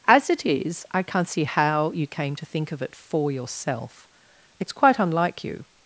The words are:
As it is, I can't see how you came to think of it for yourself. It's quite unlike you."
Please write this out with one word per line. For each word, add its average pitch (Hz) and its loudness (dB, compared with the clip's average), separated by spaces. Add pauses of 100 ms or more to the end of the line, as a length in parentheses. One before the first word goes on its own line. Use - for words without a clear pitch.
As 262 6
it - 0
is, 165 -2
I 185 0
can't 180 0
see 156 -2
how 151 2
you 165 -2
came 143 -6
to 147 -10
think 156 -4
of 135 -8
it - -8
for 147 -2
yourself. 123 -8 (520)
It's - -6
quite 269 6
unlike 170 0
you." - -10 (200)